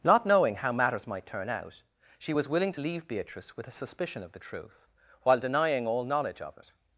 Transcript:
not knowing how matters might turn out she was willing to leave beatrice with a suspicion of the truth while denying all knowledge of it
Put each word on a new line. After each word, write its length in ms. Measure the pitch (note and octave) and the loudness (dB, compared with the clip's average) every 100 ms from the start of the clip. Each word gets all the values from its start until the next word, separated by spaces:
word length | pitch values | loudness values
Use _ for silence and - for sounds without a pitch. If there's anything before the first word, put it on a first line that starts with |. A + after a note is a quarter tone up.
not 220 | E3 A3+ | 6 6
knowing 300 | A3 G3+ C3+ | 6 6 4
how 160 | G2 C3 | 2 -2
matters 340 | A#2+ B2+ A2+ | 2 0 0
might 200 | - G2 | -6 -8
turn 240 | - G#2 G2+ | -6 -6 -4
out 340 | A2 E2+ - _ _ _ _ | -6 -8 -16 _ _ _ _
she 160 | - | -2
was 160 | D3+ C#3+ | -2 0
willing 240 | E3 G3 | 0 0
to 100 | E3+ | -2
leave 280 | D3 E3+ - | -6 -6 -6
beatrice 500 | G#2+ F2+ F#2 - - | -6 -6 -12 -14 -14
with 120 | A#2+ | -14
a 40 | |
suspicion 520 | - B2+ - F3 A#2 | -10 -12 -6 -6 -6
of 80 | F2 | -12
the 80 | F2+ | -16
truth 480 | - F2+ E2 - _ _ _ _ | -12 -12 -12 -20 _ _ _ _
while 160 | B2+ B2+ | 4 4
denying 480 | B2+ C#3+ D#3+ C3+ A#2 | 4 0 2 0 0
all 180 | A#2+ | -2
knowledge 380 | B2 D3 B2 E2+ | -2 -2 -4 -8
of 160 | D2+ - | -14 -14
it 140 | - _ _ | -20 _ _